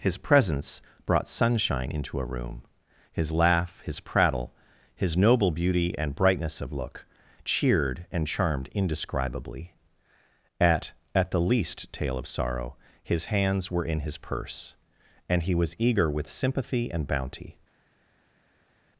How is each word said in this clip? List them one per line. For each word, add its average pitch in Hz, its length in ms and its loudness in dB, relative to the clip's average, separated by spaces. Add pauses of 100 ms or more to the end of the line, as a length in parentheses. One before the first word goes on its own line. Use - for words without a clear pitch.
His 92 160 0
presence 95 640 2 (240)
brought - 240 0
sunshine 110 600 0
into 73 280 -4
a 65 60 -2
room, 60 380 -6 (500)
his 80 180 0
laugh, 85 520 2
his 73 160 -6
prattle, 69 540 0 (420)
his 85 220 0
noble 107 340 6
beauty 87 460 0
and 73 180 -4
brightness 85 460 2
of 64 100 -6
look 67 340 -8 (380)
cheered 82 680 0
and 82 160 0
charmed 76 460 0
indescribably. 73 1000 -4 (880)
At 82 320 4 (200)
At 92 180 2
the 87 100 2
least 95 500 0
tale 65 260 -2
of 65 100 -6
sorrow, 62 500 -4 (260)
his 85 220 -2
hands 98 460 0
were 87 120 0
in 78 180 -2
his 76 160 -4
purse, - 600 -8 (500)
and 90 160 2
he 87 120 0
was 85 220 2
eager 107 320 2
with 73 220 -4
sympathy 127 580 -2
and 82 160 -2
bounty. 67 540 -6 (1400)